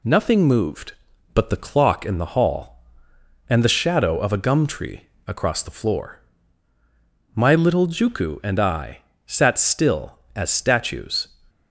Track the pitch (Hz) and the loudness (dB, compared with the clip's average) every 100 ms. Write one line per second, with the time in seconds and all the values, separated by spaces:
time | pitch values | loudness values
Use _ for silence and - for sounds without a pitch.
0 | 113 175 - 220 160 120 80 - - - | 2 0 4 4 4 4 0 -6 -16 -18
1 | _ _ _ - - 98 - 143 135 - | _ _ _ -2 0 -6 -2 2 2 2
2 | - 92 82 - 98 - - - - - | -4 -6 -2 0 0 0 -12 -20 -20 -20
3 | _ _ _ _ - 120 117 - 170 175 | _ _ _ _ 0 2 4 2 0 0
4 | 90 80 101 104 127 143 147 - - - | 0 0 -2 -2 0 0 0 -4 -10 -12
5 | _ _ - - 85 73 - - 110 90 | _ _ -12 -4 -4 -4 -10 -6 -4 -2
6 | - - _ _ _ _ _ _ _ _ | -6 -18 _ _ _ _ _ _ _ _
7 | _ _ _ - 123 160 165 180 180 170 | _ _ _ 0 4 4 4 2 0 0
8 | 233 233 80 73 101 95 98 80 60 - | -2 -2 -6 -4 -4 0 0 -2 -8 -16
9 | _ _ - - 131 - - - 156 78 | _ _ -12 0 2 2 -4 0 0 0
10 | 62 _ _ - 87 - - 120 - 65 | -6 _ _ -8 -4 -2 0 0 -2 -10
11 | - - - _ _ _ _ | -8 -8 -8 _ _ _ _